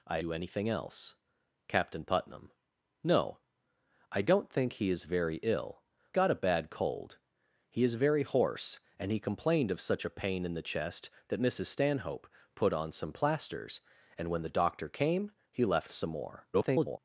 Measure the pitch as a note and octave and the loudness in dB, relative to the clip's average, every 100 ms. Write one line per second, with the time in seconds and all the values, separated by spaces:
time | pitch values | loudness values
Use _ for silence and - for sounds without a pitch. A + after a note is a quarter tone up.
0 | - E2 D#2+ D#2+ F2+ G#2 G#2+ G2 - - | -2 -4 -2 -4 -4 -2 0 0 -4 -8
1 | - - _ _ _ _ - F#2+ E2+ E2 | -10 -10 _ _ _ _ 0 0 0 -6
2 | D2+ F#2 - - - _ _ _ _ _ | 0 0 0 -16 -18 _ _ _ _ _
3 | D#3+ C#3+ A1+ - _ _ _ _ _ _ | 2 4 2 -6 _ _ _ _ _ _
4 | _ G2+ G#2 F#3+ - - B2+ - F#2+ F2 | _ 0 4 4 4 0 0 0 0 0
5 | D2+ F2 E2 D#2+ A2+ F2+ A1+ - _ _ | 0 0 0 0 0 0 -2 -10 _ _
6 | _ F#3 F#3 B2 F#2+ E2+ D#2 - E2 G#1 | _ 2 2 4 4 2 0 -2 -2 -2
7 | G1+ - _ _ _ _ _ A2+ B2 A#2 | -8 -16 _ _ _ _ _ 2 2 4
8 | C#3+ D3+ C3+ C3 E2+ A1+ - - _ - | 2 2 2 2 2 0 -8 -8 _ -8
9 | F#2 G#2+ - G2+ D#3+ E3 A2 F2 - G2+ | -2 -2 -2 -2 2 2 2 0 0 -2
10 | - - G2+ F#2 F2+ E2 - D#2+ D#2+ - | -2 -4 -2 -2 -2 -4 -4 -4 -4 -6
11 | - - _ G2+ B2 - F#2 - C#3+ C#3 | -10 -18 _ 0 0 0 -2 0 0 0
12 | E2+ C#2+ - - _ - G2+ E2 D#2+ - | -4 -8 -12 -20 _ 0 2 2 -2 -4
13 | D#2+ - C#3+ D#3 - C#2+ A1 - _ _ | -8 0 0 0 -4 -8 -8 -12 _ _
14 | _ - E2+ E2+ D#2+ F#2 E2+ - D2+ - | _ -8 -2 -2 0 2 2 0 -10 0
15 | D3 F3+ G#3 _ _ - A2+ D#2+ - - | 0 0 -4 _ _ 0 2 2 0 -4
16 | E2+ D#2 A1 - - F#2 A2+ C3+ C3+ B1 | -4 -4 -8 -12 -2 0 2 2 0 -2